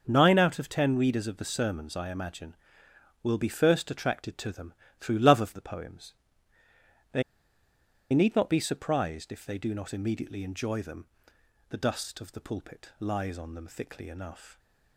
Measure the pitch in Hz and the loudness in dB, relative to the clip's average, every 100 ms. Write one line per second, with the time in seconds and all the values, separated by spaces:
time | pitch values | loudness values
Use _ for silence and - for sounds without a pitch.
0 | - 123 165 190 175 - 143 - 143 127 | 4 6 8 8 6 2 -6 0 2 4
1 | 131 117 107 95 104 - 113 85 78 90 | 2 2 -4 -6 -8 -2 -2 -2 -8 -8
2 | 90 92 87 - 82 - _ - - - | -6 -6 -8 -10 -16 -18 _ -20 -20 -20
3 | _ _ 117 117 117 - 160 165 - 131 | _ _ -2 0 0 4 4 4 0 -4
4 | 131 - - - 113 92 85 - - _ | -4 -4 -8 -8 -8 -8 -14 -18 -20 _
5 | - 110 131 127 107 98 - 87 85 87 | -2 6 8 8 4 -6 -12 -12 -12 -16
6 | - _ _ _ _ _ _ _ _ _ | -20 _ _ _ _ _ _ _ _ _
7 | _ 135 - _ _ _ _ _ _ _ | _ -4 -4 _ _ _ _ _ _ _
8 | _ 135 214 190 - 160 - 151 - 151 | _ 4 4 2 0 -2 -2 -6 -2 -2
9 | 90 80 - 107 - 101 110 104 95 101 | -2 -6 -12 -14 -8 -6 -4 -4 -6 -4
10 | 107 110 - 101 95 92 113 110 90 82 | -2 -4 -6 -8 -8 -6 -4 -4 -6 -12
11 | - _ _ _ _ _ _ 110 120 - | -16 _ _ _ _ _ _ -2 -2 -2
12 | - - - - - 101 - - - _ | -10 -12 -14 -14 -8 -8 -8 -20 -20 _
13 | 104 104 95 87 82 85 82 - - - | -4 -2 -4 -6 -10 -12 -14 -12 -12 -12
14 | 87 85 90 - - - _ _ _ | -12 -10 -12 -14 -20 -20 _ _ _